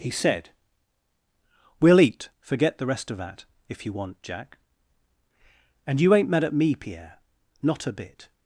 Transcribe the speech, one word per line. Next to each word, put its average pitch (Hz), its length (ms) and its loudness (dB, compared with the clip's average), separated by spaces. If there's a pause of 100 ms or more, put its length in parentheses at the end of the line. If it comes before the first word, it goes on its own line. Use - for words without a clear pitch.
He 131 80 -8
said: 120 400 -2 (1300)
"We'll 180 220 8
eat - 280 0 (100)
forget 143 400 -2
the 131 80 -4
rest 127 240 -6
of 101 80 -8
that, 87 260 -14 (240)
if - 160 -14
you 104 80 -8
want, 95 300 -10
Jack." 95 340 -14 (1300)
"And 139 160 -2
you 185 140 6
ain't 202 120 2
mad 165 160 0
at 151 120 -4
me, 151 180 2
Pierre?" 85 460 -12 (420)
"Not 147 240 -4
a - 80 -6
bit." - 340 -16 (180)